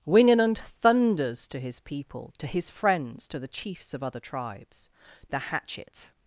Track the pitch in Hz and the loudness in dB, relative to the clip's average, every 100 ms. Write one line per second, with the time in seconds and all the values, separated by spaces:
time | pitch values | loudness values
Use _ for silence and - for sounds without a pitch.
0 | - 202 247 233 226 220 - - 233 247 | 6 6 8 6 4 0 -8 4 4 6
1 | 240 180 131 120 - 135 127 120 - 143 | 4 2 -2 -2 -6 -6 -6 -8 -8 -10
2 | 139 123 - - 147 180 170 - 208 180 | -8 -12 -14 -10 -4 -2 -2 0 2 2
3 | 123 - - 147 131 - 208 180 - 135 | -2 -10 -10 -10 -10 -10 -10 -8 -8 -6
4 | 131 123 - 135 120 101 - - - _ | -6 -8 -10 -8 -8 -12 -12 -10 -10 _
5 | - - - 139 - 156 - - - - | -20 -20 -8 -6 -4 -6 -6 -12 -10 -12
6 | - _ | -12 _